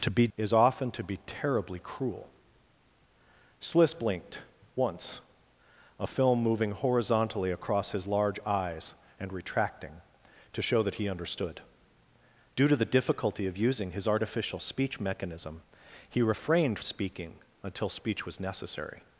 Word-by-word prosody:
To - - +3
be 120 0 +6
is 110 +1 -1
often 125 +2 +6
to - - -6
be 95 +1 -6
terribly 90 -1 -1
cruel." - - -6 1.3
Sliss 165 -2 +5
blinked, 100 -7 -3 0.3
once, - - -2 0.8
a - - -2
film 125 -2 +4
moving 115 -2 +2
horizontally 115 -4 +2
across 100 +2 -1
his 100 -1 -4
large 105 -1 +1
eyes 90 -6 -2 0.2
and 95 0 -7
retracting, 90 -2 -3 0.5
to - - -4
show 115 -2 +4
that 100 -2 -2
he 105 -2 -2
understood. 90 -3 -4 0.9
Due 140 +2 +6
to 145 - +6
the 115 -3 +2
difficulty 110 -5 +2
of 95 -1 -3
using 105 -3 +1
his 100 +4 -4
artificial 110 +1 0
speech 135 -1 -1
mechanism, 85 -5 -5 0.5
he 125 - +1
refrained 125 - +3
speaking 90 -4 -4 0.3
until - - -3
speech - - -3
was - - -7
necessary. - - -6
105 Hz, 135 wpm, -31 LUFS, 95-120 Hz, 1.3 s, be